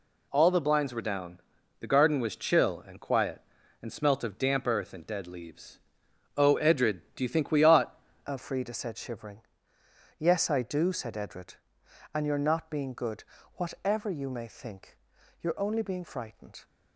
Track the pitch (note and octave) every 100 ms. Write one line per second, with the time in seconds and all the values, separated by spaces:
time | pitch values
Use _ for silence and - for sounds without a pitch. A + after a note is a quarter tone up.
0 | _ _ _ C#3 E3+ F3+ C#3+ D3+ C#3 A#2+
1 | G#2 G2 F2 F2+ _ _ _ _ G#2 C#3
2 | D#3 D3 A2+ - - E3+ A#2 F2 F#2 F#2
3 | - A#2+ G2 E2 _ _ _ _ A#2 -
4 | D3 C3+ A2+ G2 C3+ C#3 B2+ A2 F#2+ F#2
5 | E2 G#2 F2 F2+ E2 - - - _ _
6 | _ _ _ - C#3+ C#3+ D3+ D3 A#2+ F#2
7 | _ - B2+ E3 C#3+ D3+ D#3 D#3 - -
8 | _ _ - C3+ - C3 A#2+ A2+ A#2+ A2+
9 | - A2 G#2+ G#2 _ _ _ _ _ _
10 | _ _ D#3+ F3 - C#3 A#2 D3 F3 -
11 | A#2+ G#2+ G#2 F2+ F2+ - _ _ _ -
12 | - D#3 D3+ D3 D3 D#3+ - D3+ C3+ B2
13 | A#2 G#2+ - - - - F3 - F#3+ G#3+
14 | G#3 D#3 C3+ B2+ A#2 - B2 F#2+ - _
15 | _ _ _ _ E3+ - G3+ A3 G3+ F#3
16 | F3 C3+ A2 _ - - - _ _